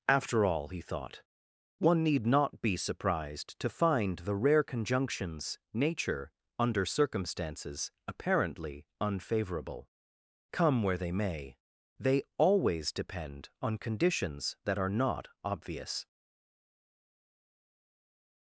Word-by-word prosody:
After 130 -6 +5
all, 80 -6 0
he 90 0 -8
thought, - - -8 0.5
one 165 0 +5
need 140 -8 +3
not 140 +3 +4
be 105 -6 +2
surprised 80 -6 -2
to - - -1
find 120 - +2
the 100 +4 -2
rare 145 +8 +6
conjunctions 120 - -2 0.2
nature 135 - 0 0.3
under 115 -5 +2
circumstances 90 - -1 0.2
apparently 75 -2 -1
unfavorable: 105 -2 -2 0.6
come 150 - +4
where 95 -2 +2
they 90 -1 -4
may, 85 - -3 0.4
they 135 +1 +3 0.2
always 130 - +4
depend 75 -6 -7
on 110 -1 -1
conditions 110 - 0
that 100 -1 +1
are 95 0 +1
not 120 +5 0 0.2
obvious. - - -4
105 Hz, 105 wpm, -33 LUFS, 85-130 Hz, 0.6 s, rare